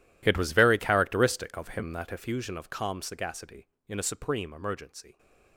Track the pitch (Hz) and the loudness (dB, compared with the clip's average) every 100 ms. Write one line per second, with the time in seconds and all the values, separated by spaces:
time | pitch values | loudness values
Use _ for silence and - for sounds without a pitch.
0 | _ _ - 90 82 107 117 110 - 101 | _ _ 2 2 2 6 8 6 4 4
1 | 92 98 123 - 85 - 85 - 82 82 | 4 4 2 2 -8 -10 -8 -8 -6 -8
2 | 85 95 - 123 110 85 - - 104 95 | -8 -10 -6 -6 -6 -10 -10 -6 -4 -4
3 | - 87 90 - - 69 _ _ - 101 | -8 -6 -8 -8 -16 -18 _ _ -8 -4
4 | - - - 131 85 76 101 95 78 - | -4 -4 -4 -4 -4 -6 -6 -6 -10 -18
5 | 69 _ _ _ _ | -20 _ _ _ _